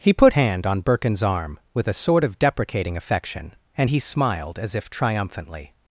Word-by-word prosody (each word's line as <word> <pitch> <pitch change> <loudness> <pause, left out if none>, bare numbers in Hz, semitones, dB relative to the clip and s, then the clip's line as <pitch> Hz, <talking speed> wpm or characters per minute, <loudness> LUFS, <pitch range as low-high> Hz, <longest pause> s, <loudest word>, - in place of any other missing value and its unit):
He 200 - +6
put 265 +6 +8
hand 110 - +1
on 95 0 0
Birkin's 110 0 0
arm, 85 -6 -3 0.2
with - - -2
a - - 0
sort 170 -1 +4
of 110 -11 -2
deprecating 95 -10 0
affection. 85 - -5 0.2
And 135 -2 +1
he 145 - +1
smiled 110 - -1
as 115 -2 -5
if 105 - -6
triumphantly. 90 -9 -5
105 Hz, 185 wpm, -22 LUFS, 90-135 Hz, 0.2 s, put